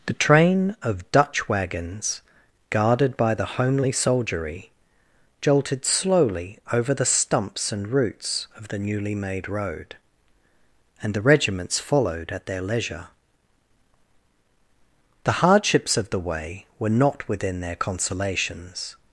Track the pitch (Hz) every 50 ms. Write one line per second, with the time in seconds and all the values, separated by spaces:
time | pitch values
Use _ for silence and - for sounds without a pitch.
0 | _ - - _ - - 147 156 165 180 190 190 190 196 208 _ - 120 104 90
1 | - _ - 135 143 - - - - - 107 98 95 92 - 85 85 85 95 107
2 | - - - - _ _ _ _ _ _ _ _ _ _ - 107 107 113 123 123
3 | 143 135 131 - 117 113 110 104 98 - - - 127 127 135 135 131 131 127 -
4 | - 131 127 127 117 - 98 82 80 76 78 92 - _ _ _ _ _ _ _
5 | _ _ _ _ _ _ _ _ - 151 143 143 135 - 139 131 - - - -
6 | - 190 185 180 151 113 92 85 87 92 107 - _ - - 120 117 135 139 -
7 | 127 - - - - _ 156 127 101 196 - - - - 110 101 101 104 123 139
8 | 127 92 - _ - - - - - - _ - 107 - - 101 101 104 104 104
9 | 101 104 104 101 98 95 95 95 90 - 98 104 101 92 78 80 80 _ - -
10 | _ _ _ _ _ _ _ _ _ _ _ _ _ _ _ _ _ _ _ _
11 | - 107 101 107 101 135 151 147 - - 95 90 90 - - - - - 143 143
12 | 117 90 82 82 80 - - 92 _ - 95 92 92 98 113 120 104 - 85 82
13 | 85 - _ _ _ _ _ _ _ _ _ _ _ _ _ _ _ _ _ _
14 | _ _ _ _ _ _ _ _ _ _ _ _ _ _ _ _ _ _ _ _
15 | _ _ _ _ _ 123 110 - - 175 196 208 202 - - 143 - - - 123
16 | 104 - - 98 85 87 82 80 78 82 90 98 - _ _ _ 110 107 110 120
17 | 139 143 - - - - 107 98 - 95 92 90 90 87 85 - - 107 95 90
18 | - - 95 92 98 98 90 - - - - 87 87 90 - - - - - _
19 | _ _